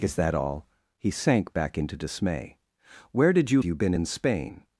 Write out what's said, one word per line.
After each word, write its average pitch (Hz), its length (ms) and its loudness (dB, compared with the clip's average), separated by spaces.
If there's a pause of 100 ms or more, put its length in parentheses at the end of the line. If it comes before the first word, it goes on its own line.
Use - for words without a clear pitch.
"Is 92 140 -2
that 82 200 2
all?" 71 320 -2 (300)
He 104 140 -2
sank 117 420 2
back 78 240 -2
into 76 180 -4
dismay. 78 600 -4 (540)
"Where 156 220 4
did 156 180 2
you 135 120 6
you 87 100 0
been 90 200 2
in 87 140 2
Spain?" - 600 -4 (140)